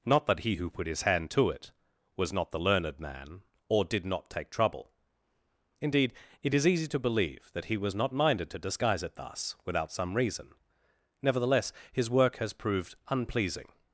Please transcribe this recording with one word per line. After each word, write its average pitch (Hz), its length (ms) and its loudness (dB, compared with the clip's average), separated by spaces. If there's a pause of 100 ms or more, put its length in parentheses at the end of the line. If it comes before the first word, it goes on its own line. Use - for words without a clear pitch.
Not 139 200 4
that 92 140 2
he 110 160 0
who 87 140 -4
put 82 180 -6
his 80 160 -4
hand 85 280 2
to 131 180 4
it - 220 -8 (440)
was 92 180 -2
not 90 180 -2
the 82 80 -4
learned 85 400 2
man, 73 420 -10 (260)
or 107 160 4
did 92 220 -2
not 92 240 -4
take - 200 -6
trouble; 104 420 -2 (920)
indeed 139 320 2 (280)
it 135 120 0
is 143 120 2
easy 170 220 2
to 143 120 -2
believe 110 540 -2
that 85 120 -6
he 110 120 -2
was 98 160 -2
not 117 180 -2
minded 127 400 0
to 92 80 -8
disguise 98 440 -2
it 82 120 -8
thus, - 400 -10 (100)
without 85 260 -2
some 90 240 -4
reason; - 380 -2 (680)
nevertheless 127 500 2 (200)
his 117 180 -2
work 127 280 4
has 110 160 -4
proved 95 420 -2 (140)
unpleasing. 120 580 -2 (260)